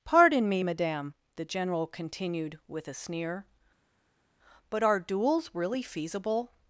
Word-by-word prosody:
"Pardon 320 Hz, -9 st, +8 dB
me, 190 Hz, -1 st, +2 dB
Madame," 160 Hz, -5 st, -2 dB, 0.2 s
the 165 Hz, -, -6 dB
General 175 Hz, -1 st, -2 dB
continued 165 Hz, -1 st, -6 dB
with 160 Hz, -1 st, -9 dB
a 140 Hz, -, -8 dB
sneer, 170 Hz, +5 st, -6 dB, 1.2 s
"but 220 Hz, 0 st, -2 dB
are 215 Hz, -2 st, +6 dB
duels 220 Hz, -, +1 dB
really 180 Hz, +10 st, -2 dB
feasible?" 215 Hz, +6 st, -3 dB
180 Hz, 125 wpm, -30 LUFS, 165-220 Hz, 1.2 s, Pardon